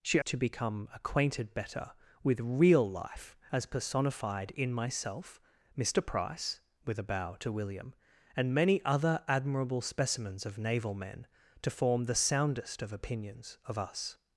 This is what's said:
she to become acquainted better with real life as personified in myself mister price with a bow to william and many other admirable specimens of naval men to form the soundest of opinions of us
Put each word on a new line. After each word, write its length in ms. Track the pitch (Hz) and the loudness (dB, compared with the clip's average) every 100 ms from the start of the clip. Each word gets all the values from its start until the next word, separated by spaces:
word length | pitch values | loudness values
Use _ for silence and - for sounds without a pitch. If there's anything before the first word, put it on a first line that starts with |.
she 160 | - 160 | 2 2
to 140 | - 131 | 2 0
become 520 | 123 - 117 104 104 | 0 0 -2 -2 -6
acquainted 600 | - - 143 143 - 110 | -8 0 2 2 0 -6
better 380 | - - - - - - _ | -6 -6 -8 -10 -14 -20 _
with 160 | 135 117 | 0 2
real 480 | 117 127 180 160 104 | 0 6 10 10 6
life 500 | 92 - - - - - | -2 -8 -10 -16 -18 -4
as 140 | 135 - | -4 -2
personified 840 | 131 - 135 139 - 104 101 98 | -4 0 0 0 0 -4 -4 -6
in 200 | - 127 | -4 -2
myself 640 | 120 120 - - 107 - - _ _ _ - | 0 -2 -4 -6 -8 -12 -20 _ _ _ -4
mister 240 | 117 - | 0 0
price 640 | - 101 90 82 - - _ _ - | 0 -2 -2 -4 -8 -8 _ _ -6
with 120 | 110 | -6
a 40 | |
bow 320 | 101 95 87 98 | -2 -2 -4 -4
to 120 | 120 | -4
william 420 | 107 101 98 123 - _ _ _ | -2 -4 -8 -12 -16 _ _ _
and 200 | - 127 | -2 2
many 280 | 135 180 196 | 4 4 4
other 380 | - 139 165 160 - | 2 2 2 0 0
admirable 540 | 135 139 135 127 127 | 0 2 -2 0 -2
specimens 640 | - - 131 - 107 95 110 | -4 -2 0 -2 -4 -6 -8
of 100 | 104 | -4
naval 380 | 110 120 110 | 0 0 0
men 320 | 98 95 - - _ _ - | -4 -8 -10 -16 _ _ -6
to 100 | - | -4
form 340 | - 127 120 | 2 2 4
the 100 | 120 | 2
soundest 680 | 117 - 139 147 120 - - | 2 2 4 2 0 -6 -10
of 100 | 110 | -8
opinions 680 | 104 - 117 104 110 117 - - | -8 -6 -6 -6 -12 -16 -14 -6
of 100 | 107 | -4
us 400 | 95 - - - _ | -4 -6 -10 -12 _